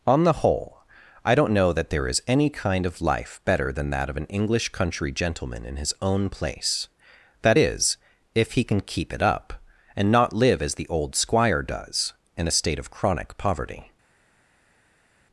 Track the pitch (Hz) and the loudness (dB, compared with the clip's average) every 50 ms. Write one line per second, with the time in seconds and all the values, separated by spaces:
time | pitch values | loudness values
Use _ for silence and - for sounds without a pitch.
0 | _ 120 127 151 170 175 151 - - 104 73 - - - - _ _ _ - - | _ 4 4 6 6 4 2 4 2 2 2 0 -4 -12 -18 _ _ _ -20 -20
1 | - - _ - _ 110 120 143 151 - 107 101 92 87 80 82 80 - - 76 | -20 -20 _ -6 _ 4 4 4 4 4 4 4 4 4 4 0 -2 0 -2 -2
2 | 67 64 62 - _ - 123 139 147 143 147 - - 101 95 92 90 92 87 - | -2 0 -2 -2 _ 0 2 2 2 0 -2 -2 -2 0 0 0 -2 -2 -4 -2
3 | 85 78 67 58 - - - - _ - 95 76 69 65 65 78 71 71 69 67 | 0 0 0 0 -4 -10 -18 -6 _ 0 0 0 0 -2 -4 -4 -4 -2 -2 -2
4 | 67 67 69 76 76 - 98 101 107 104 113 117 - - - - 98 85 - - | -4 -4 -6 -8 -8 -6 -4 -2 0 0 0 -2 -2 -4 -4 -2 -4 -4 -2 -4
5 | 87 71 64 - 87 85 78 - 78 64 58 58 57 60 69 71 76 - - _ | -6 -6 -4 -4 -4 -4 -4 -6 -8 -10 -10 -10 -10 -10 -10 -6 -6 -6 -6 _
6 | 95 98 95 98 101 92 - - 82 69 - - - - - - - _ _ _ | -2 0 0 0 -2 -4 -4 -6 -6 -6 -6 -6 -6 -4 -4 -4 -6 _ _ _
7 | _ - - _ _ _ _ _ - 113 113 156 127 65 52 50 - - - _ | _ -20 -20 _ _ _ _ _ 2 4 4 6 4 2 0 0 -2 -2 -2 _
8 | _ _ _ _ _ _ _ 113 113 - - 131 117 - 113 98 - - - - | _ _ _ _ _ _ _ 0 0 2 0 -2 0 2 0 0 0 -2 -6 -6
9 | 78 - - - 90 85 69 - - _ - - - - _ _ _ _ - 101 | -4 -4 -2 0 2 2 0 0 -6 _ -18 -18 -18 -20 _ _ _ _ -4 0
10 | 101 101 113 120 120 - - 107 127 127 95 71 73 71 - - - - 85 80 | 2 4 6 4 4 2 2 2 4 4 4 2 0 -4 -4 -6 -6 -4 -2 -2
11 | 73 69 - - - - - 113 117 113 87 71 67 - 60 - - - - - | -2 -2 -2 -4 -2 2 2 2 4 4 2 0 -2 -4 -8 -8 -8 -6 -6 -4
12 | - - _ _ _ _ _ - 85 80 - - - 90 76 65 62 - - - | -4 -4 _ _ _ _ _ -4 -2 0 0 0 0 0 -2 -4 -6 -12 -8 -2
13 | - 101 90 67 - - - - - 104 90 - 62 - - - - - _ _ | 0 0 0 -2 -4 -10 -14 -4 -2 -2 -2 -2 -6 -8 -10 -14 -16 -20 _ _
14 | _ _ _ _ _ _ _ _ _ _ _ _ _ _ _ _ _ _ _ _ | _ _ _ _ _ _ _ _ _ _ _ _ _ _ _ _ _ _ _ _
15 | _ _ _ _ _ _ | _ _ _ _ _ _